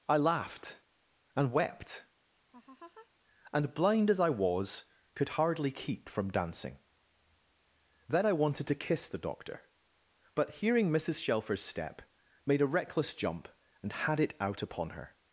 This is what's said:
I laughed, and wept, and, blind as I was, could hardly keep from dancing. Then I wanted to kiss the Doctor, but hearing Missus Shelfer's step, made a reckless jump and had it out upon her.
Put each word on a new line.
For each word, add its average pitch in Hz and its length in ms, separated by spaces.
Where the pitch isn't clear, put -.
I 147 100
laughed, 151 600
and 135 160
wept, - 540
and, 147 220
blind 208 360
as 185 100
I 170 100
was, 95 540
could - 160
hardly 156 400
keep - 380
from 98 220
dancing. 85 480
Then 180 180
I 208 60
wanted 151 360
to 143 80
kiss - 320
the - 100
Doctor, - 440
but - 220
hearing 220 340
Missus 156 300
Shelfer's 110 420
step, - 400
made 143 140
a 143 60
reckless 156 480
jump 85 340
and 101 100
had 156 280
it - 180
out 101 240
upon 82 280
her. - 260